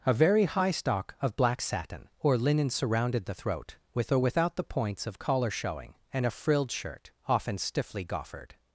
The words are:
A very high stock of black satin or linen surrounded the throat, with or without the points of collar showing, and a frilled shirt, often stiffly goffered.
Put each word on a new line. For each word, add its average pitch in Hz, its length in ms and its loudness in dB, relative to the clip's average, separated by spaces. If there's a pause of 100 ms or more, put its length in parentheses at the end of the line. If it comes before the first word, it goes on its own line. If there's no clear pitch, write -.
A 127 100 4
very 185 320 6
high 190 260 0
stock - 500 -2
of 123 140 0
black 123 260 2
satin - 480 -6 (120)
or 135 180 4
linen 143 320 2
surrounded 117 560 0
the 95 80 -6
throat, - 460 -4 (160)
with 120 180 0
or 131 80 4
without 131 400 2
the 123 60 -2
points 107 420 -2
of 104 120 -8
collar 127 320 0
showing, 76 440 -6 (180)
and 127 140 0
a 117 40 2
frilled 143 400 0
shirt, - 420 -10 (180)
often 110 280 0
stiffly - 460 -4
goffered. 78 520 -8 (180)